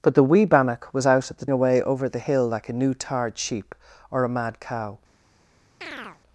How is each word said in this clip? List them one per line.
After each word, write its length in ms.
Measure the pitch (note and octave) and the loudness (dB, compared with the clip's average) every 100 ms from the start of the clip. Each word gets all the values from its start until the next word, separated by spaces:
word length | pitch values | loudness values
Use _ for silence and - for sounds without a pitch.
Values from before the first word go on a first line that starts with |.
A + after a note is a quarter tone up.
But 120 | D#3 | 4
the 80 | C#3 | 4
wee 220 | C3+ F#3 | 6 4
bannock 440 | G3+ D3 B2+ A#2+ - | 6 4 4 -4 -6
was 120 | C3+ | 0
out 240 | C3+ C3 - | 4 4 2
at 80 | - | -12
the 80 | - | -4
away 320 | C3 B2+ B2+ | 0 4 2
over 260 | - C3+ C3 | 2 -2 -4
the 120 | B2 | -6
hill 280 | A2+ C#3 A#2+ | -2 0 0
like 220 | A2 - | -4 -6
a 80 | A#2+ | -2
new 180 | C3+ | -2
tarred 440 | B2+ - C3 A#2 - | -2 -6 -4 -4 -6
sheep 360 | - A2+ - - _ - _ | -8 -8 -10 -20 _ -20 _
or 140 | C3 | -2
a 100 | B2 | -2
mad 260 | B2 A#2 A2 | -2 -6 -8
cow 380 | - A#2 G#2+ G2+ _ _ _ _ _ _ _ _ E4 D4+ G#3+ D3+ _ | -10 -8 -8 -12 _ _ _ _ _ _ _ _ -16 -14 -16 -20 _